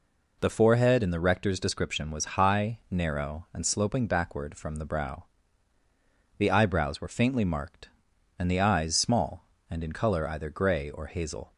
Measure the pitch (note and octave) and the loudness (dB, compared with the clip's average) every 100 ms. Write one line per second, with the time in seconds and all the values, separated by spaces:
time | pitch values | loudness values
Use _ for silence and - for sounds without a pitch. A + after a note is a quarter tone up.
0 | _ _ _ _ F#2 - A2 A#2 B2 B2+ | _ _ _ _ -4 4 4 6 6 4
1 | F#2+ E2+ F2+ F#2 G2+ F#2 G2 - E2+ - | 2 0 0 2 0 -2 -2 -2 -4 -4
2 | D2+ D#2 - - F#2+ G2+ G#2 A#2 _ F2+ | -6 -6 -4 2 2 2 0 -6 _ -2
3 | E2 C#2+ C#2+ D#2 - - - - G2+ C3+ | 0 -2 -4 -8 -12 -8 -4 0 0 0
4 | G#2+ F2+ E2+ C#2+ C#2+ - D#2 D#2 D2+ D#2 | 0 0 0 -6 -8 -8 -8 -6 -4 -2
5 | C#2 D#2 - _ _ _ _ _ _ _ | -2 -6 -12 _ _ _ _ _ _ _
6 | _ _ _ _ G2+ F#2+ G#2+ E2+ C#2+ D2 | _ _ _ _ 2 4 4 2 0 -4
7 | E2+ - A#2+ C3 F#2 D2+ C#2 _ - _ | -10 0 2 2 0 -2 -6 _ -20 _
8 | _ _ _ - F2+ F2+ G2+ F2+ D#2+ - | _ _ _ -4 0 2 4 2 0 -2
9 | - - D2+ - _ _ _ E2 D#2+ - | 0 0 0 -8 _ _ _ -6 -6 -2
10 | A2+ F2 D2 D#2 D#2 - F#2+ E2 C#2+ - | 0 0 -2 -6 -8 -2 0 2 -2 -10
11 | D2+ F2+ D#2 - - | -8 -6 -6 -8 -12